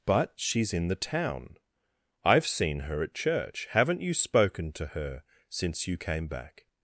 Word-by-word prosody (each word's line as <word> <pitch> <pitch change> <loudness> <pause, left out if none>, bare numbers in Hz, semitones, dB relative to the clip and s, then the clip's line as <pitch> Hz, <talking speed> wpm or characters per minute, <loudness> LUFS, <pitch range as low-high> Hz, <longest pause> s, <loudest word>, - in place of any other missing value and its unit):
"But - - +3
she's 115 -3 0
in 85 -1 0
the 95 - 0
town. 65 -8 -4 0.7
I've - - +7
seen 75 -4 0
her 75 +1 -4
at - - -4
church. - - -2
Haven't 175 +1 +4
you 175 -1 -1
spoken 95 - +3
to 80 - -7
her 70 -3 -8 0.2
since 85 -1 -3
you 90 -1 -2
came 80 -2 -4
back?" 60 -4 -11
80 Hz, 165 wpm, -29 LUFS, 75-95 Hz, 0.7 s, I've